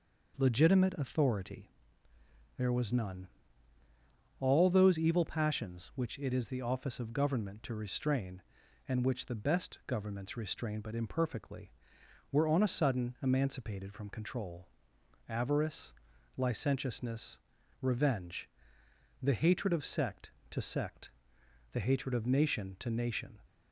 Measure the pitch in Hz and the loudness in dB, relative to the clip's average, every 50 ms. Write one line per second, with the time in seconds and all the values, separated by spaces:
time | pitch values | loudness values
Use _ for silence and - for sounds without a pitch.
0 | _ _ _ _ _ _ _ - 135 131 117 117 156 165 190 190 185 190 - - | _ _ _ _ _ _ _ 2 2 2 6 6 6 8 8 6 6 4 2 -2
1 | 139 - - - 147 131 110 98 92 - - - - _ _ _ _ _ _ _ | -6 -2 2 2 2 4 2 0 -4 -6 -10 -12 -14 _ _ _ _ _ _ _
2 | _ _ - - - - - - - _ _ - 127 123 123 123 120 104 120 123 | _ _ -20 -20 -20 -20 -20 -20 -20 _ _ -2 0 0 2 2 2 2 0 0
3 | 110 98 92 92 92 - _ _ _ _ _ _ - - _ - - _ - _ | 0 -2 -6 -8 -10 -14 _ _ _ _ _ _ -20 -20 _ -20 -20 _ -20 _
4 | _ _ _ _ _ _ _ _ 135 131 135 156 180 185 175 185 185 190 175 160 | _ _ _ _ _ _ _ _ 0 2 4 6 4 6 6 8 8 8 6 6
5 | 160 160 156 175 165 - - 160 156 151 151 - 117 92 87 87 - - - 131 | 2 2 4 2 0 0 0 0 0 0 0 -2 -4 -6 -8 -12 -14 -10 -4 -4
6 | 123 117 - 139 139 131 123 127 117 - 127 127 127 117 127 127 - 131 - - | -4 -4 -4 -4 -2 0 0 0 -2 -2 -6 -4 -2 -2 -2 -2 -2 -6 -4 -4
7 | 120 110 117 143 143 139 139 120 104 98 98 107 - - 117 107 107 101 - - | -6 -4 0 0 0 2 2 0 -2 -4 -6 -10 -8 -6 -6 -6 -4 -4 -6 -2
8 | - 151 147 127 95 92 92 95 _ _ _ _ _ _ _ _ _ - 131 127 | 0 0 0 0 -2 -6 -10 -12 _ _ _ _ _ _ _ _ _ -2 0 2
9 | 123 131 123 - - - 123 107 - 139 165 180 - - - - _ - 127 107 | 2 2 0 0 -4 -6 -6 -2 0 0 0 0 0 -6 -10 -14 _ -4 -4 -4
10 | 101 107 101 98 98 98 - 120 107 - - - 123 107 104 107 101 110 110 117 | -4 -4 -6 -6 -8 -8 -6 -6 -6 -6 -4 -4 -4 -4 -4 -4 -6 -4 -4 -4
11 | 117 - - 165 165 - - 110 - - 95 92 90 - - _ _ _ - _ | -4 -2 0 -2 0 0 -2 -10 -8 -10 -12 -12 -12 -16 -20 _ _ _ -20 _
12 | - - - - _ _ - 143 160 156 156 180 214 202 - - 160 139 123 127 | -20 -20 -20 -20 _ _ 2 2 4 4 4 4 4 2 2 2 2 2 2 2
13 | 120 120 123 _ - 131 127 131 139 139 - - - - 104 95 95 98 101 - | -2 -2 -4 _ 2 2 4 4 2 0 -2 -4 -6 -6 -6 -6 -6 -8 -8 -8
14 | 107 101 - 110 104 - - 123 104 90 85 87 - _ _ _ _ _ _ _ | -10 -8 -8 -8 -8 -6 -6 -6 -6 -6 -8 -10 -14 _ _ _ _ _ _ _
15 | _ _ - _ _ - 113 113 123 127 143 147 151 156 - - - - - - | _ _ -20 _ _ -6 -4 -2 0 0 2 0 0 -2 -4 -8 -12 -14 -18 -20
16 | - - - - _ _ _ - 127 127 113 - - 147 139 131 - 131 - - | -20 -20 -20 -20 _ _ _ -2 0 0 0 0 0 0 0 0 0 -4 -4 -4
17 | - 120 113 113 - - - - _ _ _ _ _ _ _ _ 131 131 123 120 | -4 -6 -4 -6 -8 -10 -10 -14 _ _ _ _ _ _ _ _ 0 0 2 4
18 | 147 143 120 95 90 87 - - - _ _ _ - - - - - _ _ _ | 2 2 2 0 -4 -8 -10 -10 -12 _ _ _ -20 -20 -20 -20 -20 _ _ _
19 | _ _ _ _ 127 135 123 98 151 170 180 - - 190 170 156 - - - - | _ _ _ _ 0 0 2 4 4 2 2 2 2 0 0 0 -2 -4 -2 -2
20 | 135 104 - - - - _ _ _ - - 127 - - - 139 110 92 _ - | -2 -2 -4 -10 -18 -20 _ _ _ -8 -6 -4 -4 -2 -2 -2 -2 -4 _ -12
21 | - - _ _ _ _ _ _ - _ - - - _ - 120 92 123 135 127 | -18 -18 _ _ _ _ _ _ -20 _ -20 -20 -20 _ -6 -2 2 2 0 0
22 | - 131 123 120 110 123 131 139 156 147 - 123 98 95 92 - - 120 113 117 | 0 -2 -2 0 2 2 4 4 2 2 0 -4 -6 -8 -8 -6 -4 -2 -2 0
23 | 120 120 113 - - - - - - _ _ _ _ _ | -2 -2 -4 -6 -8 -10 -16 -20 -20 _ _ _ _ _